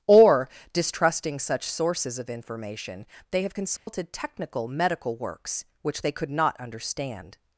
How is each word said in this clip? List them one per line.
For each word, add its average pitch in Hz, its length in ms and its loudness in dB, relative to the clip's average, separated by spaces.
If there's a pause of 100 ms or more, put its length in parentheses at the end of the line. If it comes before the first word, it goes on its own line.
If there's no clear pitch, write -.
Or, 202 420 10 (240)
distrusting 165 640 0
such 131 240 -4
sources 160 560 -2
of 117 100 -10
information, 110 760 -10 (260)
they 185 120 0
have 196 120 -6
consulted - 600 -8
technical 135 560 -8
medical 151 480 -2
works - 480 -10 (180)
which 147 200 -4
they 147 100 -2
could 147 180 -8
not 151 280 0
understand. 113 800 -10 (200)